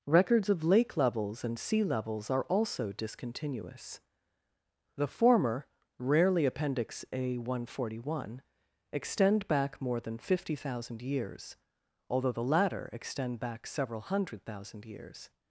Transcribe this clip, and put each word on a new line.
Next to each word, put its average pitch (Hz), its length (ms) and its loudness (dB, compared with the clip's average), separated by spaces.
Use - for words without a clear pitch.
Records 190 420 6
of 170 140 2
lake 196 340 4
levels 113 460 0
and 117 160 -2
sea 214 240 0
levels 113 480 -2
are 131 140 2
also 175 460 0
discontinuous. - 1080 -8
The 143 100 0
former 143 640 4
rarely 156 480 4
APPENDIX 131 680 -2
A 127 240 -2
one 120 240 -2
hundred 120 80 -6
forty 120 460 -4
one 123 260 -6
extend 196 560 2
back 139 320 0
more 123 200 -2
than 113 180 -6
fifty - 380 -2
thousand 120 480 -6
years, 127 520 -4
although 127 220 2
the 117 120 -4
latter 143 480 0
extend 123 480 -6
back 117 280 -8
several 117 340 -4
hundred 185 420 -4
thousand 104 420 -10
years. - 440 -14